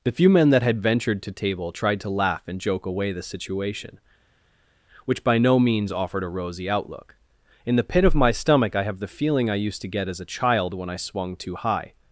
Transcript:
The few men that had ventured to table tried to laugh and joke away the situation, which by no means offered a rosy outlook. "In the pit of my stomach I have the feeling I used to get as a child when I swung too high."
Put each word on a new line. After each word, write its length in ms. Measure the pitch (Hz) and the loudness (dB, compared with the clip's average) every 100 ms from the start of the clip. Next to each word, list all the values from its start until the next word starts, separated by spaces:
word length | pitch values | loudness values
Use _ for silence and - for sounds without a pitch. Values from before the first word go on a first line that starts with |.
The 80 | 127 | -4
few 180 | 117 185 | 4 6
men 200 | 185 151 | 8 6
that 140 | 131 | 6
had 180 | 120 113 | 4 0
ventured 400 | 107 117 - 101 | 0 0 0 -4
to 80 | 101 | -6
table 400 | - 101 92 85 | -6 -4 -4 -8
tried 280 | - 107 104 | -2 -2 -2
to 80 | 104 | -4
laugh 380 | 98 95 80 - | -2 -2 -2 -8
and 120 | 92 | -6
joke 280 | 104 92 95 | -4 -4 -4
away 240 | 92 101 | -4 -4
the 100 | 90 | -6
situation, 800 | - 90 - 95 101 104 - - _ _ _ _ _ _ _ _ _ - - | -10 -12 -8 -6 -4 -8 -14 -20 _ _ _ _ _ _ _ _ _ -12 -4
which 160 | 127 | 0
by 160 | - 117 | 2 4
no 220 | 123 127 | 4 4
means 320 | 123 110 101 | 4 2 -2
offered 320 | 90 95 98 | -4 -4 -4
a 40 | 90 | -6
rosy 400 | 92 87 87 92 | -6 -8 -6 -4
outlook. 480 | 104 - - - - _ _ _ _ | -4 -4 -14 -16 -20 _ _ _ _
"In 120 | - 120 | 0 0
the 100 | 113 | 2
pit 180 | 180 | 4
of 120 | 185 160 | 6 6
my 160 | 123 | 4
stomach 420 | 117 - 143 135 | 2 2 4 4
I 80 | 101 | 0
have 160 | 101 95 | -4 -6
the 80 | 101 | -10
feeling 460 | - 151 143 117 | -4 0 2 0
I 140 | 101 104 | 0 -2
used 160 | - | -6
to 120 | 98 | -8
get 140 | 101 95 | -6 -6
as 120 | 90 | -8
a 60 | 87 | -10
child 480 | - 123 113 90 | -4 0 2 0
when 160 | 92 90 | -6 -8
I 60 | 90 | -8
swung 400 | - 98 92 92 | -8 -6 -6 -8
too 220 | - 87 | -10 -6
high." 360 | 113 95 - _ _ | -4 -4 -6 _ _